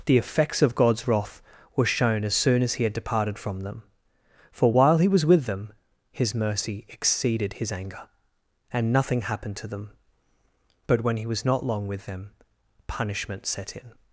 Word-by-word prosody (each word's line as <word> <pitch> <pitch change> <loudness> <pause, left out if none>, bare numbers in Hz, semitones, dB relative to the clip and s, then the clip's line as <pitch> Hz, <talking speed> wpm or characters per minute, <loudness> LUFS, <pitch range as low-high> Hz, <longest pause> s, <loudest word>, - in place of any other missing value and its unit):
The 135 -4 +6
effects 155 +7 0
of 130 -6 +4
God's 115 -1 +3
wrath 105 -4 -1 0.3
were - - +3
shown 110 -3 +1
as 105 -1 0
soon 125 -1 +4
as 120 - 0
He 120 - -2
had 110 -2 0
departed 110 -2 -2
from 95 -3 -7
them, 105 +3 -10 0.7
for 120 -2 +3
while 135 +7 +6
He 185 +4 +5
was 190 -6 +3
with 175 -5 +6
them, 105 0 -6 0.4
His 120 -3 -2
mercy 105 0 -3
exceeded 115 -3 0
His 115 - -5
anger, 95 0 -10 0.6
and 120 -1 0
nothing 130 -3 +1
happened 105 -1 -6
to 110 - -8
them, 100 0 -10 1.0
but 115 -1 +2
when 115 -2 0
He 110 +1 -7
was 115 0 -3
not 130 0 +1
long 105 -4 -3
with 100 0 -8
them, 100 +1 -10 0.6
punishment 100 -3 -5
set 100 0 -4
in. 120 -2 -17
115 Hz, 180 wpm, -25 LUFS, 105-125 Hz, 1.0 s, The